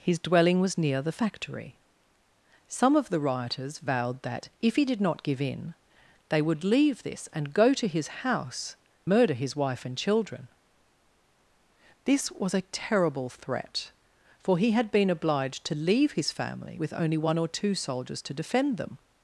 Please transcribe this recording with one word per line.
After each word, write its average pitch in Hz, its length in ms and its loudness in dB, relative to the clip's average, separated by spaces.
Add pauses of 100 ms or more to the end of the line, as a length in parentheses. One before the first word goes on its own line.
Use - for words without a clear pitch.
His 175 160 0
dwelling 175 420 4
was 185 200 0
near 139 240 0
the 156 80 -4
factory. 135 640 -6 (880)
Some 269 280 4
of 285 140 2
the 175 100 0
rioters 131 580 -2
vowed 127 460 -2
that, - 260 -8 (100)
if 226 160 2
he 294 80 4
did 254 160 -2
not 185 220 0
give 135 180 -2
in, 143 360 -6 (540)
they 156 120 4
would 156 220 0
leave 262 400 2
this, - 300 -10
and 147 200 -4
go 240 220 6
to 240 120 -2
his 156 200 -2
house, - 680 -6 (340)
murder 202 260 4
his 123 200 -4
wife 135 300 -2
and 127 100 -6
children. 196 520 -2 (1600)
This 277 260 2
was 190 240 -2
a 185 80 2
terrible 147 680 0
threat, - 600 -6 (500)
for 185 160 2
he 220 140 4
had 220 200 2
been 202 200 4
obliged 147 540 0
to - 100 -4
leave 208 380 2
his - 180 0
family - 480 -6
with 156 160 -4
only 160 240 0
one 160 220 2
or 165 100 0
two 202 260 -2
soldiers 127 480 -6
to 143 120 -10
defend 247 420 0
them. - 220 -8 (240)